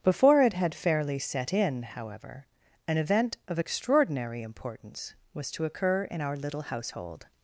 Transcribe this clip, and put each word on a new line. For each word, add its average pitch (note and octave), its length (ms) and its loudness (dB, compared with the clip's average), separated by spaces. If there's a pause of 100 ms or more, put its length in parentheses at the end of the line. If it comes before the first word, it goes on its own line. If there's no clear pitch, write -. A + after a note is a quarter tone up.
Before C#4 380 8
it A#3+ 120 6
had F3 200 0
fairly D3+ 460 0
set C3 340 -4
in, D3+ 300 0
however, A#2 640 -12 (400)
an D#3+ 100 0
event G3+ 400 2 (100)
of E3 120 -2
extraordinary D3 840 0
importance A2 720 -12 (200)
was D3 180 -8
to D#3+ 140 -2
occur F#3+ 380 0
in - 180 -6
our C#3+ 160 -2
little C#3+ 240 -6
household. F#2+ 640 -8 (180)